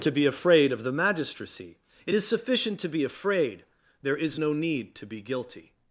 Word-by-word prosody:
To 155 - +3
be 145 0 +2
afraid 145 +1 +5
of 115 -3 -4
the 130 - -3
magistracy, 150 - -2 0.3
it 185 - +1
is 210 -1 +5
sufficient 225 -2 +2
to 180 - -1
be 155 -3 -2
afraid, 135 - -2 0.3
there 140 0 -1
is 155 -1 -2
no 155 -1 0
need 150 - -3
to - - -12
be 110 -1 -12
guilty. 125 +2 -8
150 Hz, 195 wpm, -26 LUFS, 130-180 Hz, 0.3 s, afraid